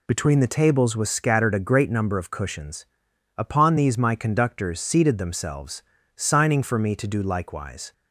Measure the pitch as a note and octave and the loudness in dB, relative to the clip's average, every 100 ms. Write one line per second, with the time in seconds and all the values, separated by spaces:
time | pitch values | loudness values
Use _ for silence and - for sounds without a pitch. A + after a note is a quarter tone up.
0 | - A#2+ D3+ C#3+ B2 - D#3 C3+ B2 A2 | -2 0 2 4 2 2 2 4 2 0
1 | G#2+ - B2 A2 A2 G2+ F#2 C3 C3 A#2 | -4 -2 0 2 2 0 2 2 2 0
2 | G#2+ G2 F2 - G2 - D2 - - _ | 0 -2 -6 -6 -6 -6 -12 -14 -18 _
3 | _ _ _ - A2 D3 D#3 D#3 C#3+ A#2+ | _ _ _ -10 -4 2 4 4 2 2
4 | A#2+ A2+ A2+ G#2 A#2+ - F#2+ E2+ - E3 | 0 0 -2 0 0 -2 -6 -4 0 2
5 | D#3 G#2 F2+ E2 E2+ C#2+ C#2+ - _ _ | 2 2 -4 -6 -8 -8 -12 -16 _ _
6 | _ - - D3 D#3 C#3+ B2+ A#2 G#2+ G2+ | _ -6 0 2 4 2 0 -2 -2 -2
7 | G#2+ G#2 F#2+ F2+ F2 D#2+ C#2 B1 - _ | -4 -4 -2 -4 -6 -12 -12 -16 -18 _
8 | _ | _